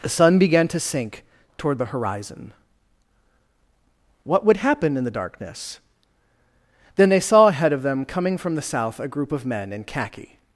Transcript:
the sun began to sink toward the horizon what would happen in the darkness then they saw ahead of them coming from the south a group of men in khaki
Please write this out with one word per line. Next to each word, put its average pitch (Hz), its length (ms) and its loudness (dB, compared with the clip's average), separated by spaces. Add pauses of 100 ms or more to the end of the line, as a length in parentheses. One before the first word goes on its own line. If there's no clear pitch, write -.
the - 80 -8
sun 175 300 4
began 165 300 4
to 170 100 -4
sink - 440 -6 (340)
toward 143 200 -2
the 120 80 -2
horizon 104 680 -8 (1700)
what 180 220 0
would 208 120 6
happen 190 400 0
in 131 60 -2
the 120 80 -2
darkness 101 680 -10 (1160)
then 190 140 6
they 190 100 4
saw 214 280 6
ahead 156 260 2
of 135 100 -4
them 135 220 -2
coming 185 320 -4
from 170 180 -4
the 151 60 -4
south 127 380 -4
a - 80 -6
group 143 240 -6
of 139 140 -6
men 104 260 -6
in 104 120 -10
khaki - 580 -10 (140)